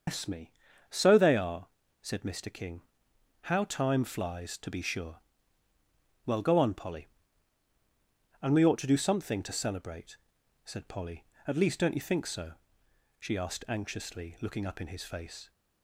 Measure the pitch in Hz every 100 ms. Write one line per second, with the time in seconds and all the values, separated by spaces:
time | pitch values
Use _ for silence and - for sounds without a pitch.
0 | - - - 85 82 _ _ - _ -
1 | 185 208 180 117 90 85 - _ _ _
2 | - 101 104 90 104 - 92 85 _ _
3 | _ _ _ _ - 180 202 - 135 135
4 | 123 - 90 87 87 - - 92 90 98
5 | 82 80 _ _ _ _ _ _ _ _
6 | _ _ - 110 107 170 123 98 95 80
7 | - _ _ _ _ _ _ _ _ _
8 | _ _ _ _ 135 151 165 - 135 139
9 | - 196 - 104 - - 113 95 90 85
10 | - - _ _ _ _ - 107 - 98
11 | 85 85 _ _ - 139 180 - 170 143
12 | - 180 - - 82 - _ _ _ _
13 | _ _ - 101 90 - - 110 98 101
14 | - - 85 85 110 113 95 - 82 87
15 | - 90 82 - - _ _ _